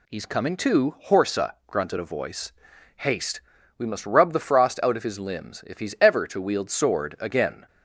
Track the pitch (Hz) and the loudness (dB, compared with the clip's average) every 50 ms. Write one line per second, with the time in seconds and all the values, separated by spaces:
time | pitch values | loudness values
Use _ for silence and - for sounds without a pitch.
0 | _ _ - 107 101 _ - 120 113 151 180 180 - 277 226 147 127 147 - _ | _ _ -10 -10 -10 _ -4 -2 -2 -2 -4 -2 0 2 2 4 2 2 -4 _
1 | - - 196 185 143 - - - - - - _ _ _ - 104 95 92 - 87 | 0 4 4 4 4 4 0 -2 -2 -2 -4 _ _ _ -4 -4 -2 -2 -6 -8
2 | 87 85 87 76 65 71 90 - - - _ _ _ - - - _ _ _ - | -6 -6 -8 -8 -8 -8 -10 -12 -14 -14 _ _ _ -20 -20 -20 _ _ _ -4
3 | - 143 123 92 - - - - _ _ _ _ _ _ _ _ 120 113 104 95 | -2 -2 -2 -2 -6 -10 -10 -12 _ _ _ _ _ _ _ _ -6 -6 -6 -8
4 | - 104 107 147 175 170 156 156 - - 143 131 127 123 - - - 127 117 113 | -6 2 4 4 4 4 2 -4 -2 2 4 4 4 4 2 0 0 0 0 0
5 | - 113 101 101 98 95 92 78 - - - - - - 92 - 110 101 - _ | -4 -6 -6 -6 -6 -6 -6 -6 -8 -12 -18 -18 -16 -16 -10 -10 -8 -10 0 _
6 | 208 214 - 117 82 - - 101 92 101 104 98 98 - - - 151 131 95 78 | 4 6 6 4 -4 -4 -6 -6 -4 -2 -2 -2 -2 -4 -2 0 2 2 2 0
7 | 73 73 73 _ 110 107 120 131 110 78 - - - _ _ _ | -2 -6 -8 _ -8 -2 0 0 0 0 -2 -10 -20 _ _ _